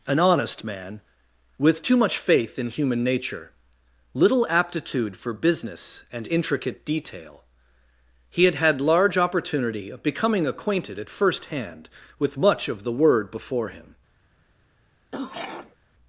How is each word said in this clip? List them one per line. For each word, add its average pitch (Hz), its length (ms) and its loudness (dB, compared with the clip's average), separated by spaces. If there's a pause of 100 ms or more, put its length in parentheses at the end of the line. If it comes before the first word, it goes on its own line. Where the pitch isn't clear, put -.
An 139 120 2
honest 165 440 2
man, 101 380 -10 (560)
with 147 260 4
too 254 160 4
much 214 200 2
faith 131 400 2
in 120 120 -4
human 123 340 0
nature, 123 480 -4 (640)
little 214 360 4
aptitude 151 680 -2
for 120 160 -6
business 117 800 -2
and 117 160 -10
intricate 160 560 -2
detail, 82 580 -6 (880)
he 175 140 4
had 180 120 4
had 151 240 2
large 175 380 4
opportunity 131 720 -2
of 120 120 -14
becoming 185 440 0
acquainted 139 520 -4
at 107 120 -10
first - 360 0
hand 87 420 -8 (300)
with 139 200 -2
much 170 300 2
of 101 160 -6
the 120 80 -4
word 120 380 4
before 110 400 -6
him. 85 260 -20 (2250)